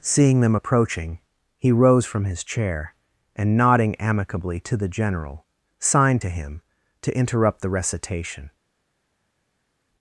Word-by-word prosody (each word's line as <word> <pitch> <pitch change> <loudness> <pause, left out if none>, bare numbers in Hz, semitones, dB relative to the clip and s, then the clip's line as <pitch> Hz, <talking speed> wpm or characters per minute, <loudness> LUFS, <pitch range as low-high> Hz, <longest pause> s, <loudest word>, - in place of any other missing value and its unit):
Seeing 135 -3 +4
them 115 -2 +3
approaching, 100 -7 -1 0.4
he 130 - +2
rose 125 0 +6
from 105 -3 -4
his 90 -3 -5
chair, 85 -8 -5 0.4
and 105 +1 0
nodding 120 -3 +4
amicably 100 -5 -4
to 125 - -4
the 100 -2 -3
general, 85 -6 -5 0.3
signed 135 -4 +4
to 100 - -6
him 80 -2 -10 0.4
to - - -4
interrupt 115 -4 0
the 95 - -4
recitation. 85 -5 -5
105 Hz, 125 wpm, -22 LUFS, 85-120 Hz, 0.4 s, rose